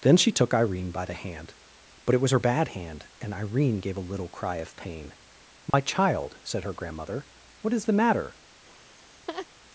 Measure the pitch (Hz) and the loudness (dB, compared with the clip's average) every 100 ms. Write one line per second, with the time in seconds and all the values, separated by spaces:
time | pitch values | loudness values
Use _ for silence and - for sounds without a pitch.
0 | 131 180 - - 123 117 117 92 92 90 | 8 6 6 4 2 4 2 0 -4 -6
1 | 90 90 95 82 80 - - - - - | -6 -8 -10 -12 -14 -18 -20 -20 -20 -6
2 | - 123 131 127 120 127 156 95 85 78 | 2 2 4 4 2 2 0 -4 -10 -12
3 | - - 104 92 104 117 143 104 95 95 | -16 -10 -8 -6 -4 0 2 0 -2 -6
4 | 90 98 90 - 95 87 80 - 98 80 | -6 -8 -8 -6 -6 -4 -8 -10 -12 -10
5 | 73 - - - - - - 139 135 - | -14 -18 -20 -20 -20 -16 0 0 2 2
6 | 190 98 69 - - 107 95 90 85 80 | 2 2 -4 -10 -6 -6 -4 -6 -8 -8
7 | 80 117 - - - - 214 226 214 202 | -6 -8 -10 -20 -20 -6 -2 0 2 4
8 | 233 131 71 - - - - - - - | 4 2 0 -10 -20 -20 -20 -20 -20 -20
9 | - - - 320 349 - - | -20 -14 -10 -10 -10 -16 -20